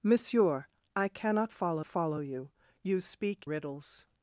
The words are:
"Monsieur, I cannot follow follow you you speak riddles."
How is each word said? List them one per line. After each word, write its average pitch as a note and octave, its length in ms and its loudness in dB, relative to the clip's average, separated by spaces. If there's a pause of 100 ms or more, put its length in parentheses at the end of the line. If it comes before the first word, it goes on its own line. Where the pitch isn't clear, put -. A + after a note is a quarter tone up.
"Monsieur, G#3 640 4 (280)
I G3 140 0
cannot G#3+ 420 0
follow E3 340 -2
follow D#3 360 -2
you C3+ 320 -8 (320)
you F#3 200 0
speak - 440 -6
riddles." D3 640 -8 (160)